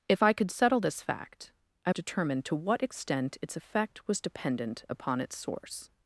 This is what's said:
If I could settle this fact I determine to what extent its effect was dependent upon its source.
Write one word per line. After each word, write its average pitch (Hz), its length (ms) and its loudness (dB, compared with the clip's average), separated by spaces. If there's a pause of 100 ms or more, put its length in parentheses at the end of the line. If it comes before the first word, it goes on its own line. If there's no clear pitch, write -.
If 196 140 6
I 214 120 8
could 196 180 2
settle 247 280 4
this 165 220 0
fact - 500 -8 (320)
I 180 100 2
determine 160 540 0
to - 120 0
what 180 280 0
extent 135 580 -2
its - 140 -8
effect - 540 -4
was 208 100 0
dependent 123 720 -4
upon 127 320 -2
its - 160 -8
source. - 520 -8 (160)